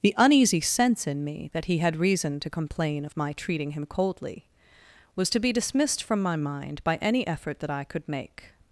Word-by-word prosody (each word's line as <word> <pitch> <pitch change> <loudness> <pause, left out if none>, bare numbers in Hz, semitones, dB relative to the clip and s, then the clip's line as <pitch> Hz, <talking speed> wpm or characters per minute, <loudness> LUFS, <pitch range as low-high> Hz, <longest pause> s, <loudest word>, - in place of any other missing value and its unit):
The 205 -1 +4
uneasy 245 - +7
sense 245 +6 +3
in 145 -1 -3
me 145 +1 -8
that 165 0 -4
he 180 -2 +1
had 165 0 +1
reason 165 -4 +1
to 160 - -6
complain 155 -2 -4
of 150 +1 -12
my 145 -1 -2
treating 150 -3 -4
him 145 0 -7
coldly, 185 +4 -4 0.7
was 185 -2 +1
to 235 - +3
be 250 +2 +2
dismissed 270 +4 +1
from 220 -3 0
my 175 -3 0
mind 145 0 -6
by 165 0 +1
any 235 +4 +1
effort 155 -3 -5
that 150 -1 -6
I 140 -1 -4
could 160 +2 -9
make. 140 -4 -9
165 Hz, 205 wpm, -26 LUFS, 150-200 Hz, 0.7 s, uneasy